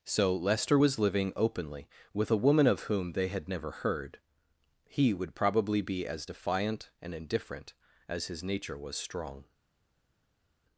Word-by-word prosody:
So 95 -3 +2
Lester 105 - +3
was 140 -2 +5
living 100 -2 +2
openly 75 -10 -2 0.2
with 105 +3 -1
a 110 - +6
woman 145 +5 +6
of - - +3
whom 95 -5 -2
they 95 +2 0
had 95 0 -6
never 80 -5 -4
heard. - - -4 0.7
He 135 -6 +3
would 90 -4 -6
probably 105 +1 +2
be 95 -2 -4
as 75 0 -6
defiant 105 +7 -3
and 85 0 -9
indifferent 80 -1 -5 0.3
as 85 0 -3
his 90 -3 -8
nature 100 -5 -4
was 70 - -8
strong. 70 0 -7
95 Hz, 150 wpm, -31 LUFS, 85-105 Hz, 0.7 s, a